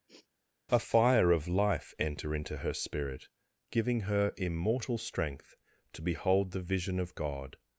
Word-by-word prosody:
A - - +7
fire 115 -6 +5
of 85 -1 +1
life 100 +3 +1
enter 75 0 -2
into 75 -1 -4
her - - -2
spirit, 70 -3 -2 0.4
giving 120 0 +1
her 100 0 +1
immortal 105 +7 -1
strength 80 -11 -4 0.4
to - - -9
behold 95 +2 +1
the 95 - -3
vision 95 0 -1
of 90 0 -5
God. 70 -3 -5
90 Hz, 140 wpm, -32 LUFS, 80-105 Hz, 0.4 s, A